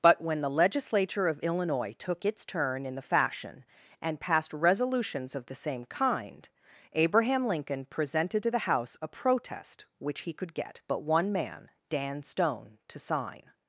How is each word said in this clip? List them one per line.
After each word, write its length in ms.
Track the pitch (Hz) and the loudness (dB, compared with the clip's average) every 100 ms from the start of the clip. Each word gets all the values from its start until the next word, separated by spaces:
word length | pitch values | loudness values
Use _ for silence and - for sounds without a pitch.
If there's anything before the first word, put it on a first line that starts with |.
But 180 | 170 160 | 8 6
when 220 | 165 156 | 0 -2
the 80 | 143 | 0
Legislature 760 | 143 185 285 - 208 190 208 180 | 4 4 2 0 0 2 0 0
of 120 | 147 | 0
Illinois 500 | 165 175 175 135 107 | -2 0 0 0 -2
took 320 | 113 - 170 | -6 -6 -2
its 180 | 202 214 | -2 -4
turn 420 | - 180 139 131 | -6 -2 -2 -2
in 100 | 135 | -4
the 80 | 131 | -8
fashion, 640 | - 165 131 - 95 135 - - - _ | 2 4 4 -2 -12 -14 -20 -20 -20 _
and 180 | 165 156 | -6 -4
passed 340 | - 160 - | 2 2 2
resolutions 800 | 151 165 196 254 254 220 147 127 | 2 4 4 2 0 -2 -4 -4
of 100 | 135 | -8
the 100 | 120 | -8
same 300 | 131 156 127 | -6 -4 -6
kind, 640 | 120 - 262 160 104 73 - _ _ - - | -8 -2 0 0 -4 -14 -20 _ _ -20 -4
Abraham 520 | 160 160 208 233 262 | 2 6 6 4 2
Lincoln 400 | 247 160 143 135 | 2 0 -2 -4
presented 580 | 135 - 147 160 175 214 | -4 -4 0 0 0 0
to 60 | 226 | 0
the 160 | 226 202 | 0 2
House 300 | 139 123 - | 0 0 -8
a 60 | 156 | -10
protest 760 | - 254 254 - 85 - - - _ | -2 2 2 0 -10 -10 -14 -16 _
which 240 | 143 143 | -6 -4
he 100 | - | -6
could 220 | 156 175 | -6 -8
get 280 | 147 - - - | -6 -8 -10 -4
but 140 | 117 | -4
one 300 | 147 160 196 | 2 2 2
man, 380 | 196 117 76 - _ _ | -2 -2 -8 -18 _ _
Dan 320 | 147 139 143 | -4 -2 -6
Stone, 560 | 147 - 165 110 110 107 - | -6 0 0 0 -8 -20 -16
to 100 | 143 | -10
sign. 540 | - 151 110 87 _ _ | -2 -2 -4 -12 _ _